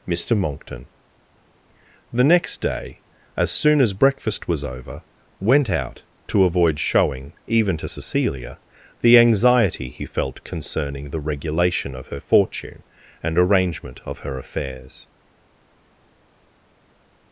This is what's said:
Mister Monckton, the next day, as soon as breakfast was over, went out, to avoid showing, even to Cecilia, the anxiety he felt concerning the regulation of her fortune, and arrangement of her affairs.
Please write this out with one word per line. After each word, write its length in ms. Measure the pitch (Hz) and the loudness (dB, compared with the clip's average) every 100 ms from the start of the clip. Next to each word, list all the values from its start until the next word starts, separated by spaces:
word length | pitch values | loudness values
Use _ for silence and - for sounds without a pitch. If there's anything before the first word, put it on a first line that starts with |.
Mister 300 | - 87 - | -2 -4 0
Monckton, 520 | 107 82 71 - 62 65 _ _ _ _ _ _ _ _ _ _ _ _ | 0 0 -4 -10 -12 -12 _ _ _ _ _ _ _ _ _ _ _ _
the 120 | 120 | 0
next 360 | 135 170 - - | 4 2 0 -4
day, 440 | 76 60 62 - _ _ _ - | -4 -4 -8 -14 _ _ _ -2
as 140 | 87 | 0
soon 280 | - 151 151 | 2 2 4
as 140 | 117 | 2
breakfast 540 | 95 135 - - - - | 4 2 2 -6 -4 -4
was 160 | 78 | -4
over, 400 | 71 64 64 71 _ _ _ _ | -4 -8 -10 -12 _ _ _ _
went 300 | 98 143 127 | 2 2 2
out, 360 | 82 60 - _ _ - | -2 -4 -12 _ _ -2
to 160 | 104 | 2
avoid 360 | 92 87 85 76 | 4 4 2 2
showing, 540 | - 107 85 67 69 - | 0 2 2 -2 -10 -16
even 320 | - 113 101 82 | -2 0 2 -2
to 120 | 76 | -4
Cecilia, 760 | - - 143 123 67 60 - _ _ - _ | -4 -2 -2 -2 -4 -10 -14 _ _ -20 _
the 180 | 120 117 | 6 8
anxiety 720 | 120 104 123 123 98 - 64 | 6 4 4 4 2 -2 -10
he 160 | - 73 | -8 -6
felt 380 | - 69 - | -4 -4 -6
concerning 680 | - 82 - 80 71 69 71 | -8 -6 -4 -4 -4 -6 -6
the 100 | 78 | -6
regulation 760 | 73 71 76 80 90 - - 65 | -4 -4 -2 0 0 -2 -8 -10
of 120 | - | -8
her 120 | 71 | -10
fortune, 640 | - - 95 - - - _ _ - _ | 4 4 4 -4 -12 -16 _ _ -20 _
and 160 | 82 82 | 0 2
arrangement 600 | 90 98 92 82 69 64 - | 4 4 2 -4 -10 -10 -10
of 140 | 71 | -8
her 180 | 73 65 | -6 -8
affairs. 680 | - 80 69 65 65 - - _ _ _ _ _ _ _ _ _ _ _ _ _ _ _ _ _ _ _ _ _ _ | -6 -6 -6 -8 -12 -14 -14 _ _ _ _ _ _ _ _ _ _ _ _ _ _ _ _ _ _ _ _ _ _